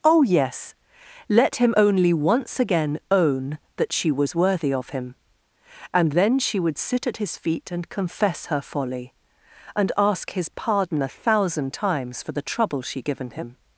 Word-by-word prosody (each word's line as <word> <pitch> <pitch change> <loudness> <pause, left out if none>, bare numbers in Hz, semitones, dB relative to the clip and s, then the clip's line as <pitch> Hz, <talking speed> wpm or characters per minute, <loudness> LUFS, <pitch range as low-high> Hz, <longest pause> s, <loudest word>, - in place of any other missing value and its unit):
Oh, 315 0 +7
yes; 170 - +1 0.6
let 230 +4 +4
him 240 -2 +3
only 195 -4 +5
once 230 - +1
again 160 -9 0
own 150 -6 +2 0.2
that - - -2
she 160 -4 +1
was 145 +4 -1
worthy 175 -5 +1
of 130 -2 -4
him, 125 -2 -7 0.8
and 170 -5 +3
then 205 - +4
she 215 -7 0
would 165 -4 -1
sit 250 +2 +2
at 250 - -3
his 210 -3 -1
feet 165 +2 -4
and 175 -1 -5
confess 195 0 -1
her 145 -4 -1
folly, 130 -3 -6 0.6
and 205 -2 +1
ask 205 -3 +2
his 180 -4 0
pardon 190 -9 -1
a 135 - -2
thousand 175 - 0
times 140 -12 -3
for - - -8
the 145 - -5
trouble 175 - -1
she 130 +1 -6
given 135 -4 -5
him. 120 +2 -11
170 Hz, 170 wpm, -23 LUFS, 140-205 Hz, 0.8 s, Oh